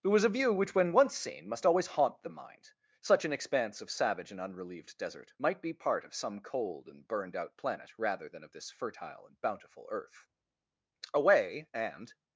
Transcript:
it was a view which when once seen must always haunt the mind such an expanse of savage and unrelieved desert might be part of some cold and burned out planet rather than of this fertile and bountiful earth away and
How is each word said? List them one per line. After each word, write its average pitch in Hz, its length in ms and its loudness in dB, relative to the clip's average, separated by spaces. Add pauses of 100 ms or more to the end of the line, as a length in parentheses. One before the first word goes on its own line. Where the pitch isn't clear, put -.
it 185 60 4
was 202 140 6
a 226 60 6
view 247 220 2
which 196 220 0
when 175 200 4
once 254 220 6
seen 78 320 -8
must 113 180 -6
always 175 220 6
haunt - 360 2
the - 60 -10
mind - 400 -16 (320)
such - 220 4
an 156 100 0
expanse 123 480 -2
of 104 100 -12
savage 98 400 -2
and 98 100 -8
unrelieved 90 560 -10
desert 80 400 -10
might 180 240 0
be 165 120 -4
part 110 300 0
of - 120 -18
some 104 260 -6
cold 90 460 -6
and 71 220 -20
burned 95 260 -4
out 85 220 -6
planet 98 420 -6
rather 98 300 -2
than 78 160 -14
of 76 80 -20
this 80 180 -14
fertile - 560 -10
and - 160 -20
bountiful - 500 -6
earth - 360 -8 (880)
away 147 580 4
and 107 400 -6 (220)